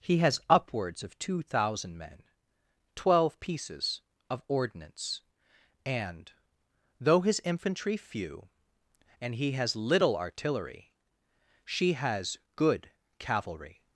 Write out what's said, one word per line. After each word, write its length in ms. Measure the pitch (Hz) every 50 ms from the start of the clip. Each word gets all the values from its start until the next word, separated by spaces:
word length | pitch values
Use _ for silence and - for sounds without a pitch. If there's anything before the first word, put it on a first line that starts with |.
He 160 | - - 175
has 240 | 165 165 151 - - - -
upwards 540 | 165 170 - - - 113 95 87 82 - -
of 140 | - - _
two 240 | - - 185 175 160
thousand 540 | _ - 120 107 107 107 101 - 92 85
men, 260 | 82 80 76 - - _ _ _ _ _ _ _ _ _ _ _ _ _ _ _
twelve 440 | - - 190 175 170 165 151 - _
pieces 600 | - - 170 151 - - 80 71 - - - - _ _ _ _ _ _
of 120 | 131 135 _
ordnance, 760 | - 139 135 127 110 - 85 76 - _ - - - - - _ _ _ _ _ _ _ _ _ _ _ _ _
and, 460 | 135 131 117 104 90 85 80 - - _ _ _ _ _ _ _ _ _ _ _ _ _ _
though 220 | 120 143 165 180
his 180 | 180 214 208 - -
infantry 520 | 175 170 170 - 196 185 - - 208 220
few, 520 | 208 - - - 110 92 76 71 - - - _ _ _ _ _ _ _ _ _ _ _ _ _ _
and 140 | 120 120 120
he 160 | 113 143 143
has 240 | 131 131 123 113 -
little 420 | 110 107 120 165 190 196 143 104
artillery, 760 | 80 87 87 _ - - 147 143 113 82 65 - - - _ _ _ _ _ _ _ _ _ _ _ _ _ _ _ _
she 300 | - - - 185 180 165
has 440 | 123 143 127 110 98 90 - - - _ _ _
good 340 | - 151 160 120 87 - - _ _ _ _ _ _
cavalry. 640 | - - 117 104 - 95 82 76 73 - - _ _ _ _